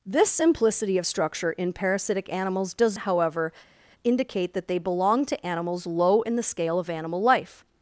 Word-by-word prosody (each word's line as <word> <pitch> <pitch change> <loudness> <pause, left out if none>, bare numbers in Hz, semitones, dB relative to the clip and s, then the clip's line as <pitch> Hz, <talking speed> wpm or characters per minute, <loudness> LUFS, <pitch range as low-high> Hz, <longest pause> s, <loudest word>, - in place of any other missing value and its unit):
This 335 - +4
simplicity 225 - +3
of 180 -2 -1
structure 165 +1 -1
in 180 +2 -4
parasitic 195 -1 -2
animals 190 0 -2
does 225 -3 +2
however, 165 -5 0 0.5
indicate 235 -7 0
that 185 -1 -5
they 180 0 -1
belong 190 +9 +2
to 175 - -5
animals 175 0 -4
low 175 +5 +3
in 230 +1 -2
the 240 - -1
scale 170 -4 -1
of 180 - -5
animal 165 +2 -5
life. 255 +3 +2
185 Hz, 170 wpm, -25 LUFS, 175-220 Hz, 0.5 s, This